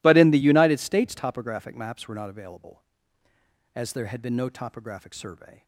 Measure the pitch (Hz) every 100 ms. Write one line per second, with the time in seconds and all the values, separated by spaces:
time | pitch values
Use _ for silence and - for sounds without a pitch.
0 | 160 160 160 147 143 151 160 143 - 196
1 | 240 - 131 123 117 110 113 - 113 117
2 | - 107 101 104 95 90 85 - _ _
3 | _ _ _ _ _ _ _ 123 120 135
4 | 110 123 120 120 127 - 120 - 110 95
5 | - - 101 82 82 82